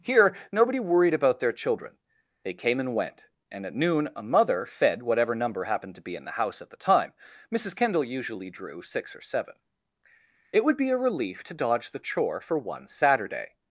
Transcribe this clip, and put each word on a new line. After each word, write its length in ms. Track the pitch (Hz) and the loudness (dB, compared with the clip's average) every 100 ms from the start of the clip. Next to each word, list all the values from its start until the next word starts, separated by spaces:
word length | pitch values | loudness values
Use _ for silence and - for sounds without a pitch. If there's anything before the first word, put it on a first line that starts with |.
Here, 320 | - 247 196 185 - | 4 6 6 4 -4
nobody 280 | 202 240 262 | 2 4 2
worried 340 | 190 175 175 | 4 6 6
about 260 | 160 135 123 | 4 2 2
their 120 | 123 | 0
children. 420 | 113 135 113 - _ _ _ _ _ | 0 -2 -2 -4 _ _ _ _ _
They 120 | 98 | -10
came 240 | 90 120 127 | -2 0 0
and 160 | 127 | -2
went 300 | 110 92 - _ _ _ | -2 -4 -8 _ _ _
and 120 | 98 | -10
at 100 | 95 | -8
noon 320 | 110 170 156 151 | -2 0 0 -2
a 80 | - | -8
mother 420 | 107 175 196 90 | 0 2 2 -2
fed 380 | - - 131 90 | -4 0 2 2
whatever 320 | 123 113 117 | 0 0 2
number 300 | 113 120 95 | 0 -4 -4
happened 280 | 92 104 98 | -4 -4 -6
to 80 | 90 | -12
be 140 | 90 | -10
in 80 | 82 | -10
the 160 | 71 95 | -10 -4
house 220 | 107 - | -4 -4
at 80 | 82 | -16
the 80 | - | -6
time. 340 | - 175 87 _ - - - | 2 2 2 _ -20 -20 -6
Missus 220 | 220 202 | -4 -4
Kendall 320 | - 240 170 | -2 0 0
usually 440 | 120 131 113 104 92 | -2 -4 -6 -8 -10
drew 320 | 87 87 80 | -12 -12 -12
six 320 | - - - | -6 -8 -8
or 60 | - | -14
seven. 360 | - 127 - - _ _ _ _ _ _ _ _ _ | -6 -4 -6 -16 _ _ _ _ _ _ _ _ _
It 100 | 202 | 2
would 140 | 262 294 | 2 2
be 120 | 262 | 0
a 60 | |
relief 480 | 254 254 170 101 92 | 2 0 0 -4 -6
to 100 | - | -14
dodge 380 | 151 123 117 - | -4 0 0 0
the 80 | 135 | -8
chore 400 | - - 113 82 | -4 -2 -2 -2
for 180 | - 160 | -4 -4
one 300 | 101 67 67 | -4 -10 -8
Saturday... 680 | - 143 135 98 65 52 _ _ | 2 4 4 0 -8 -10 _ _